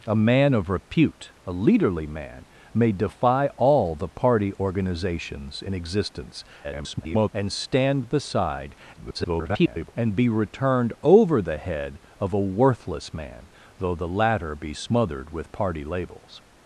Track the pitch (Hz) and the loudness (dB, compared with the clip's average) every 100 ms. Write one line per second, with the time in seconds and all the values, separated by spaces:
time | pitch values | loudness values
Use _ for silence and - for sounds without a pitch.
0 | - 107 110 131 143 120 90 90 _ - | 0 4 4 6 4 4 2 -2 _ 2
1 | 135 - - _ - 90 127 233 135 85 | 2 2 -20 _ -8 0 4 4 2 0
2 | 76 76 67 62 - - - 113 117 92 | -6 -8 -12 -16 -20 -20 -4 2 2 2
3 | 98 - 123 131 139 - 123 147 90 78 | -4 0 2 2 0 2 4 4 2 -4
4 | 87 - 127 117 101 - 95 90 92 85 | -8 0 2 2 0 -2 -2 0 -2 -2
5 | 92 85 - 73 69 - - 95 82 101 | -4 -4 -8 -12 -12 -12 -8 -8 -2 -2
6 | 95 - 64 - - - 73 69 73 - | -2 -8 -14 -16 -18 -14 -10 -8 -8 -8
7 | 80 101 104 104 101 - - 127 135 139 | -2 2 2 0 -4 -6 -2 0 2 0
8 | 117 147 - 113 85 69 71 - - - | 0 -4 -2 -2 -2 -4 -10 -16 -20 -16
9 | - - - 82 80 104 175 82 - - | -14 -8 -2 -2 -2 0 0 0 -8 -2
10 | 117 98 123 110 104 - 135 127 117 - | -2 2 2 2 -2 -2 0 2 0 0
11 | 143 202 196 135 82 76 - 76 71 71 | 6 8 8 2 0 -4 -4 -4 -6 -10
12 | - - 101 101 98 95 131 120 - 76 | -20 -6 -2 0 0 4 4 4 -6 -10
13 | - 82 69 60 65 - - - 92 85 | -8 -10 -10 -14 -20 -20 -20 -6 -4 -2
14 | 85 95 110 107 85 76 78 73 - 117 | -4 0 2 2 -4 -8 -8 -10 0 0
15 | 107 69 73 80 76 - 98 80 71 90 | 2 -4 -8 -10 -10 -4 -2 -2 -6 -6
16 | 85 - - - - - | -6 -12 -20 -20 -20 -20